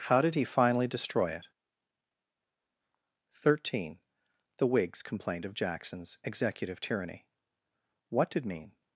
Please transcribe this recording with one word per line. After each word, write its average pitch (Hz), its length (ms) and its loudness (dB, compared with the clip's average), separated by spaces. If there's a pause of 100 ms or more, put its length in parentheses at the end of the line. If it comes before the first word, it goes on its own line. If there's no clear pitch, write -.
How 127 140 6
did 160 140 2
he 156 100 2
finally 123 440 4
destroy 113 420 0
it? 82 200 -8 (1800)
Thirteen. 95 680 0 (580)
The 135 80 4
Whigs 120 380 2
complained 92 420 -6
of 98 80 -8
Jackson's 90 720 -6
"executive 101 560 -4
tyranny." 90 480 -6 (840)
What 135 220 2
did 151 120 -2
mean? 82 280 -8 (240)